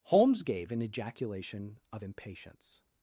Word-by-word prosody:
Holmes 225 +6 +7
gave 90 +4 -4
an 115 0 -2
ejaculation 105 -2 -7
of 110 -2 -10
impatience. 100 0 -13
110 Hz, 120 wpm, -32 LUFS, 100-120 Hz, -, Holmes